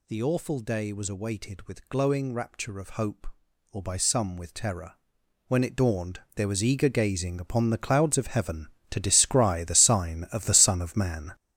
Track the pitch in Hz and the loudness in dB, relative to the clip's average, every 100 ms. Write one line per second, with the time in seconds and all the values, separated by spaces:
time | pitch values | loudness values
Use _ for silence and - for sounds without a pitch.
0 | _ 107 127 170 - 143 110 110 107 101 | _ -4 -2 -2 -4 -6 -4 -4 -4 -6
1 | 104 95 113 110 - 95 - 92 _ 131 | -6 -6 -6 -6 -8 -14 -12 -16 _ 0
2 | 139 139 135 117 - - - 98 92 - | 0 0 -2 -6 -8 -10 -10 -10 -10 -6
3 | 107 - - - _ _ _ 104 90 92 | -6 -6 -12 -12 _ _ _ -10 -8 -2
4 | - 123 98 90 87 - 110 87 85 _ | 0 0 -2 -6 -10 -6 -6 -6 -12 _
5 | _ _ _ _ _ 127 127 - 127 95 | _ _ _ _ _ 0 0 2 2 2
6 | 90 90 _ - 101 98 113 135 147 120 | -4 -10 _ -4 -2 2 2 4 2 4
7 | 107 92 90 87 87 117 117 110 - 139 | 0 0 -4 -6 -2 2 2 0 2 2
8 | 160 139 - 120 95 80 78 _ _ - | 4 0 0 -2 -2 -8 -12 _ _ -4
9 | 98 - - 135 107 85 82 85 - 107 | 2 4 4 4 4 2 2 4 6 4
10 | 85 82 85 107 - - - 92 85 110 | 2 -8 -6 -6 2 6 6 4 -2 -2
11 | 92 80 76 - _ | -2 -4 -12 -16 _